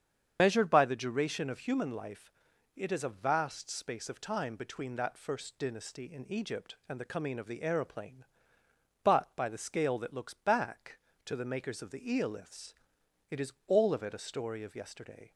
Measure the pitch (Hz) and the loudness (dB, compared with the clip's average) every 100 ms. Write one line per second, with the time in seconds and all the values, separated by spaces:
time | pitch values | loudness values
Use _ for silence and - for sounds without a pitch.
0 | _ _ _ - 190 220 190 156 131 123 | _ _ _ 4 6 6 8 8 8 2
1 | 127 120 151 - 139 120 - 262 160 113 | 0 0 0 -2 -4 -4 -2 0 0 -4
2 | 104 101 - _ _ _ _ - 185 175 | -8 -12 -18 _ _ _ _ -8 -2 0
3 | 135 98 127 160 147 - - - - 117 | -2 -2 2 4 2 -6 -10 -8 -6 -6
4 | - - - 214 131 110 - - 131 120 | -8 -10 -4 -2 -2 -6 -8 -6 -6 -2
5 | 123 - - 135 - _ 135 113 - - | -2 -4 -6 -6 -6 _ -4 -4 -10 -12
6 | 123 151 127 208 214 104 - - - 127 | -12 -12 -6 -4 -2 -6 -6 -20 -10 -8
7 | 123 175 147 120 104 120 160 165 123 - | -4 -2 -2 -4 -6 -4 0 0 -2 -6
8 | 104 131 - _ _ _ _ _ _ _ | -12 -16 -20 _ _ _ _ _ _ _
9 | - 175 - - 120 110 - 165 147 123 | 6 6 4 -2 -2 -2 -4 2 2 2
10 | 117 135 - - - 233 117 113 - - | -4 -8 -10 -2 2 2 2 -8 -18 -20
11 | _ _ - 131 123 131 131 113 104 135 | _ _ -6 -4 -2 -4 -4 -8 -10 -8
12 | 247 254 143 104 98 - - - _ _ | -2 0 0 -2 -12 -16 -16 -18 _ _
13 | _ _ _ 143 135 _ - 190 220 131 | _ _ _ -6 -6 _ 4 6 6 2
14 | 104 107 - 143 113 110 107 110 107 - | -2 -6 -8 -4 -4 -4 -6 -8 -10 -12
15 | 113 107 - | -14 -14 -20